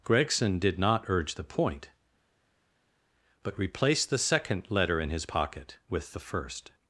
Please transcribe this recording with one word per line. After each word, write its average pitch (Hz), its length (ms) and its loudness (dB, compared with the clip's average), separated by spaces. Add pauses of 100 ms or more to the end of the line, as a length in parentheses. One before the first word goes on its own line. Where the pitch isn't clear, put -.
Gregson 113 540 2
did 90 220 2
not 107 280 4
urge 87 280 0
the 92 100 -10
point, 90 460 -2 (1500)
but - 160 -6
replaced 131 520 0
the 135 80 0
second - 520 0
letter 87 300 2
in 78 100 -2
his 80 160 -4
pocket - 540 -4 (120)
with - 240 -4
the - 60 -10
first. - 520 -8 (180)